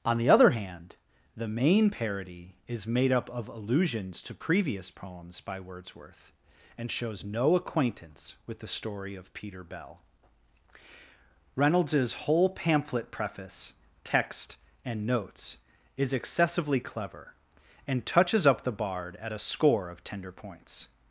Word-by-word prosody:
On 115 0 +2
the 115 +1 +1
other - - +10
hand, 90 -6 -6 0.4
the 115 0 -4
main 155 - +5
parody 95 - -6
is 115 -3 -6
made 125 +3 +3
up 125 -1 +2
of 120 -3 -7
allusions 115 - -1
to - - -9
previous 145 - 0
poems 90 -1 -13
by 95 -1 -7
Wordsworth, 90 0 -15 0.4
and 120 0 -6
shows 110 -4 -3
no 120 - +3
acquaintance 120 - -2
with - - -9
the - - -11
story 100 -2 -5
of 95 -1 -16
Peter 95 -3 -11
Bell. 85 - -14 1.6
Reynolds's 145 -3 +3
whole 170 +5 +3
pamphlet 150 -9 0
preface, - - -6 0.3
text, - - 0 0.3
and 110 -4 -5
notes 120 -5 -3 0.4
is 135 -1 0
excessively 165 +1 +2
clever, 110 -6 -10 0.5
and 130 -4 -1
touches 175 - +4
up 135 - +6
the 125 - -1
bard 95 -5 -5
at 110 -1 -6
a 105 - -6
score 110 - +3
of 85 +1 -14
tender 95 -2 -9
points. 90 - -11
115 Hz, 135 wpm, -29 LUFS, 95-140 Hz, 1.6 s, other